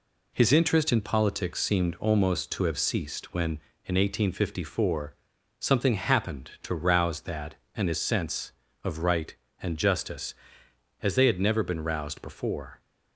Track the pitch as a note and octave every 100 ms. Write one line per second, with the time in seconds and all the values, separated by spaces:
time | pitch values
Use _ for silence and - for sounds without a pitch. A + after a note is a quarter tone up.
0 | _ _ _ - A#2 D3+ E3+ D#3+ D3+ A#2
1 | - A2 G#2+ - F2+ - - G2 F2 E2
2 | G#2+ G#2+ F#2+ F2 - - F2 D2+ - G#2+
3 | D2+ - - F2+ E2 D#2 _ _ - F#2
4 | G2 - G2+ - G2 - D#2+ - G2+ D#2
5 | D2 _ _ _ _ _ - C3 C3 G2+
6 | - B2+ - C#2 C2+ - - E2+ F2 F2
7 | F2 D#2+ - D#2 D2+ - _ - F#2+ D#2+
8 | - G#2+ E2 - - _ _ _ G2 D#2
9 | F2 F2 D#2 - _ _ F#2 D#2+ G2+ F2+
10 | - C#2+ - - - - - _ _ _
11 | G#2 G2 C3 F#2 G2+ A2 F2 E2 D#2+ D#2
12 | D2 - D#2 - A#2 E2 C#2 - _ _
13 | _